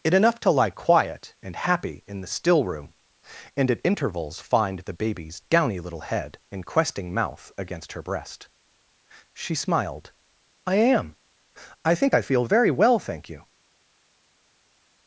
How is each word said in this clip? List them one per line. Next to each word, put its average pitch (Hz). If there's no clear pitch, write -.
It 160
enough 220
to 190
lie 123
quiet 107
and 90
happy 170
in 101
the 92
still 165
room, 76
and 135
at 120
intervals 90
find 98
the 90
baby's 92
downy 139
little 82
head 76
and 95
questing 117
mouth 95
against 87
her 85
breast. 85
She -
smiled." 104
I 185
am 214
I 165
think 262
I 127
feel 123
very 202
well 202
thank 82
you." 73